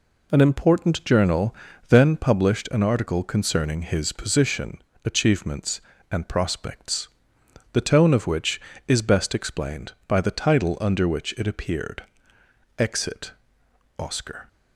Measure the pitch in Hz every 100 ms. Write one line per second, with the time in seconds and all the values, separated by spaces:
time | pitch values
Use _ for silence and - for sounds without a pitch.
0 | _ _ _ 143 143 135 160 170 170 160
1 | - 120 95 82 110 - - - - 120
2 | 147 156 - 101 95 107 - 107 101 117
3 | 113 87 - 110 98 - 78 78 85 85
4 | 76 - 107 143 135 - 65 - _ _
5 | - - 117 98 - 69 - - _ _
6 | _ 85 82 90 90 - - - - -
7 | - _ _ _ _ - _ 123 - 147
8 | 170 127 - 80 - - - - - 127
9 | 110 98 - - - - 69 76 62 _
10 | - 95 101 - - 151 87 85 104 95
11 | 87 76 - - 104 - - 78 - -
12 | - _ _ _ _ _ _ - 117 -
13 | - - - _ _ _ _ _ _ -
14 | 85 - - - - _ _